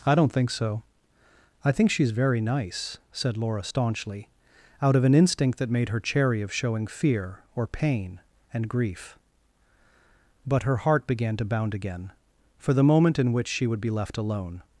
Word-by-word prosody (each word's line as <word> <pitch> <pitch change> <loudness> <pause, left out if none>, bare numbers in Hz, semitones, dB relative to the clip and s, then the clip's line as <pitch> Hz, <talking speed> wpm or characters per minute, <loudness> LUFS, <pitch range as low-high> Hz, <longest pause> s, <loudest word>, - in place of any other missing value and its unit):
"I 140 +1 +5
don't 150 -7 +5
think 125 -2 +1
so. 110 -1 -3 0.8
I 140 - +4
think 215 +8 +3
she's 145 - +2
very 125 +1 +1
nice," 115 -4 -3
said 120 -4 -3
Laura 110 -3 -3
staunchly, 110 -3 -4 0.5
out 135 -1 +4
of 130 - +5
an 130 0 +6
instinct 150 -6 +5
that 130 - -2
made 120 0 0
her 115 +2 -2
chary 125 -2 +1
of 100 -1 -7
showing 110 -3 -2
fear, 100 - -2 0.2
or 120 -2 -2
pain, 105 -13 -3 0.3
and 115 -1 -3
grief. 110 -5 -4 1.3
But 135 -1 +1
her 135 0 +1
heart 150 +1 +2
began 115 -4 -2
to 115 - -3
bound 110 0 -2
again, 95 -2 -9 0.5
for 140 - 0
the 135 0 +4
moment 160 +2 +6
in 125 -3 +3
which 120 0 -1
she 125 - -1
would 115 -2 -3
be 115 - -2
left 105 -1 -5
alone. 100 -5 -5
115 Hz, 180 wpm, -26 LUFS, 105-135 Hz, 1.3 s, an